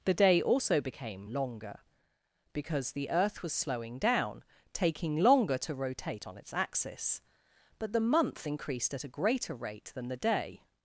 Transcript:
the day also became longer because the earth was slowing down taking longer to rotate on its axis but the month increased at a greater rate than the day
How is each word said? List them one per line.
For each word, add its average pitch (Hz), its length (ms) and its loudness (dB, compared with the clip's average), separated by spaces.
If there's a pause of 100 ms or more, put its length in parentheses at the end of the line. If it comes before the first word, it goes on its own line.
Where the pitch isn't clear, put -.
the 185 80 4
day 185 280 6
also 202 400 4
became 104 480 -8
longer 117 520 -6 (720)
because 147 380 -2
the 143 180 -4
earth 190 320 0
was 165 120 -6
slowing 120 440 -4
down 139 460 0 (280)
taking 160 460 0
longer 190 420 6
to - 140 -4
rotate 131 540 -6
on 98 120 -10
its - 160 -14
axis - 680 -4 (560)
but 214 140 -6
the 226 80 2
month 233 480 2
increased 147 480 -4
at 131 100 -6
a 143 40 -10
greater 185 460 -2
rate 117 400 -8
than 123 140 -4
the 127 80 -2
day 131 460 0 (220)